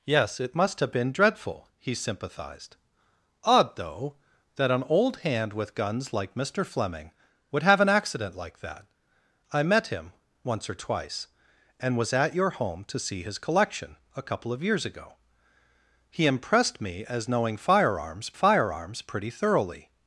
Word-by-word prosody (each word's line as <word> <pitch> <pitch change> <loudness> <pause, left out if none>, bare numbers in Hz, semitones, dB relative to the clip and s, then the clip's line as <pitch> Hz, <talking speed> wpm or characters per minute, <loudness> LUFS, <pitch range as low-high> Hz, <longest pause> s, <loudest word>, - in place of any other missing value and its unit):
"Yes, 145 0 +3
it 130 +3 -5
must 195 +3 +2
have 145 -3 0
been 125 0 0
dreadful," 210 +9 +2
he 130 - -5
sympathized. 115 -5 -8 0.7
"Odd, - - +6
though, 140 +2 -8 0.4
that 135 -2 +2
an 125 0 +3
old 245 - +3
hand 110 -3 -2
with 105 -1 -6
guns 120 +7 -3
like 100 -3 -4
Mister 135 +10 -3
Fleming 85 - -5 0.4
would 145 - 0
have 200 +3 +8
an 205 -1 +6
accident 195 - +1
like 90 -2 -12
that. - - -12 0.7
I 145 - +3
met 215 +8 +4
him, 85 - -8 0.3
once - - -4
or - - -9
twice, - - -5 0.5
and 125 -1 -1
was 115 +1 -1
at 140 +5 +3
your 190 +2 +2
home 100 - -6
to - - -6
see 100 -3 -5
his 100 +2 -7
collection, - - 0 0.2
a - - -8
couple 120 - -6
of 125 +6 -6
years 220 +3 +1
ago. - - -16 0.9
He 165 - +1
impressed 210 - +3
me 100 +1 -8
as 120 -1 -5
knowing 115 -3 0
firearms 120 - +2
firearms 140 - +2
pretty 105 +1 -7
thoroughly... 205 - -1
130 Hz, 160 wpm, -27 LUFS, 110-180 Hz, 0.9 s, have